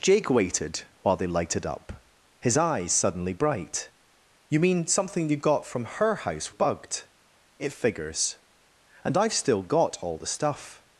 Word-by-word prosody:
Jake 195 -4 +5
waited 95 -8 +1 0.2
while - - +4
they 95 - -3
lighted 85 -1 -1
up, - - -9 0.4
his 125 +3 +3
eyes 150 - +1
suddenly 90 +1 +2
bright. 150 +8 -2 0.6
"You 155 - +3
mean 180 -1 +3
something 180 -2 +2
you 150 - +2
got 145 0 +2
from 125 -2 -6
her 215 - +1
house 75 -1 -4
bugged? - - -2 0.6
It - - -4
figures." 80 -1 -1 0.7
"And - - 0
I've 215 +3 +3
still 100 - +3
got 90 - +1
all 85 -2 -5
the - - -14
stuff. 150 -3 -3
145 Hz, 155 wpm, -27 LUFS, -, 0.7 s, Jake